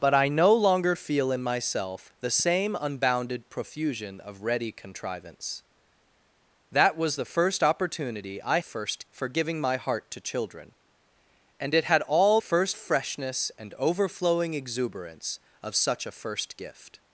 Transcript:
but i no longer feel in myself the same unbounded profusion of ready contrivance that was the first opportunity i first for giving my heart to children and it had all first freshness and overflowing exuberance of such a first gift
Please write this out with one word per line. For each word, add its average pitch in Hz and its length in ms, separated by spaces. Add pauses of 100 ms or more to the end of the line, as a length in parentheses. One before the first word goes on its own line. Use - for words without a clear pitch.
but 139 140
i 139 140
no 160 260
longer 185 400
feel 139 360
in 127 120
myself 117 680 (100)
the 123 100
same 190 440
unbounded 127 760
profusion 113 680
of 98 220
ready 117 300
contrivance 90 920 (1080)
that 151 260
was 160 180
the 131 80
first 180 380
opportunity 120 800
i 147 200
first - 480
for - 160
giving 156 320
my 131 160
heart 120 360
to 117 100
children 90 540 (840)
and 143 160
it 156 80
had 160 200
all 196 360
first 185 380
freshness - 840
and 107 180
overflowing 170 760
exuberance 113 880 (220)
of 107 120
such - 320
a 104 60
first - 460
gift - 420 (140)